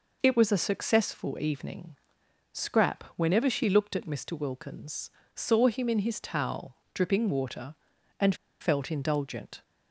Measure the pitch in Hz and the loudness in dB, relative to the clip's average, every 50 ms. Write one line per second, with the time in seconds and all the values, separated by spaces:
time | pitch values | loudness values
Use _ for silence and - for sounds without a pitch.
0 | _ _ _ _ - 262 254 240 226 - 208 175 - - 196 - - - - 220 | _ _ _ _ 2 2 6 6 4 4 4 0 0 -2 -4 -4 0 2 2 2
1 | - - - - - 143 - - 151 156 147 - - 143 - - - 156 143 _ | 2 0 -8 -8 -8 -6 -4 -4 -2 -4 -4 -4 -6 -10 -10 -10 -12 -14 -18 _
2 | _ _ _ _ _ _ _ _ _ _ _ - - - - 226 190 147 - _ | _ _ _ _ _ _ _ _ _ _ _ -10 -10 2 4 4 4 4 2 _
3 | - - - - 165 165 175 220 254 269 - - 240 208 185 208 208 - - - | -14 -16 -4 0 2 2 4 4 2 2 0 0 0 4 4 4 2 2 -6 -4
4 | - 165 147 135 - - 170 147 147 135 131 - - 135 127 120 143 151 - - | -4 -4 -6 -6 -6 -8 -6 -4 -4 -4 -4 -6 -10 -12 -12 -10 -12 -12 -12 -12
5 | - - _ _ _ _ _ - - - 226 220 247 240 208 - 247 240 233 214 | -12 -14 _ _ _ _ _ -12 0 2 4 4 4 4 2 0 -2 0 0 0
6 | 190 233 220 - - - - 151 135 123 - - - - - _ _ _ _ - | 0 -2 -4 -6 -10 -4 -2 -2 -2 -2 -4 -6 -8 -12 -16 _ _ _ _ -2
7 | 185 - 196 214 233 208 143 135 131 127 - 135 123 139 156 _ _ _ _ _ | 2 2 2 0 2 0 0 0 -2 -4 -6 -10 -12 -12 -14 _ _ _ _ _
8 | _ _ _ _ 202 196 180 - _ _ _ _ - - 147 143 135 - 165 143 | _ _ _ _ 2 2 2 0 _ _ _ _ 0 0 0 2 0 -4 -4 -2
9 | 135 156 151 147 139 - - 110 - - - - _ _ _ _ _ _ | 0 0 0 0 -2 -4 -8 -10 -10 -10 -18 -20 _ _ _ _ _ _